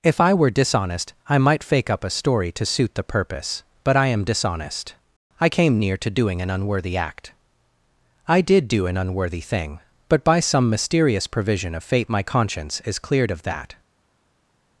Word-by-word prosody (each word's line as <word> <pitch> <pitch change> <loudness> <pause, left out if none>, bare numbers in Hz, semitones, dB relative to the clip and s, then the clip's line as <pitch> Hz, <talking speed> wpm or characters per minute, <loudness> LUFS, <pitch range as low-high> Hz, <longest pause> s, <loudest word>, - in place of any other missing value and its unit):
If 165 -2 +3
I 175 +2 +6
were 155 -8 +5
dishonest 100 -8 0
I 145 -2 +3
might 145 +3 +4
fake 135 -8 +1
up - - -2
a - - -4
story 85 -2 0
to - - -4
suit - - 0
the - - -4
purpose, - - -4 0.2
but 135 - +3
I 135 0 +5
am 115 -6 0
dishonest. 85 -8 -3 0.4
I 165 - +5
came 165 -8 +4
near 95 -3 0
to 115 - -4
doing 100 -5 -1
an 90 +1 -4
unworthy 95 -1 -3
act; 85 -4 -6 0.9
I 165 +3 +5
did 185 - +4
do 105 -6 +1
an 90 +1 -3
unworthy 95 -2 -4
thing, 80 0 -5 0.3
but 160 - +3
by 165 +1 +5
some 130 -7 +3
mysterious 120 - +2
provision 100 -7 -3
of 80 - -9
fate 125 -4 0
my 100 -3 -1
conscience 105 - -2
is - - -3
cleared 130 -6 0
of 85 -5 -6
that. - - -8
110 Hz, 180 wpm, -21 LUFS, 95-140 Hz, 0.9 s, I